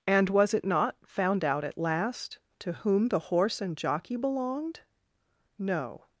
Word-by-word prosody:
"And 195 0 +6
was 200 +1 +5
it 215 - +1
not 185 -2 +2
found 195 -2 0
out 145 +1 +1
at 145 - -6
last 165 +9 -2 0.2
to 175 - -5
whom 205 +4 +2
the 250 - +1
horse 180 +7 +1
and 175 -6 -4
jockey 160 +12 -2
belonged?" 270 +5 -3 0.8
"No." 180 - -4
195 Hz, 155 wpm, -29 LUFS, 170-225 Hz, 0.8 s, And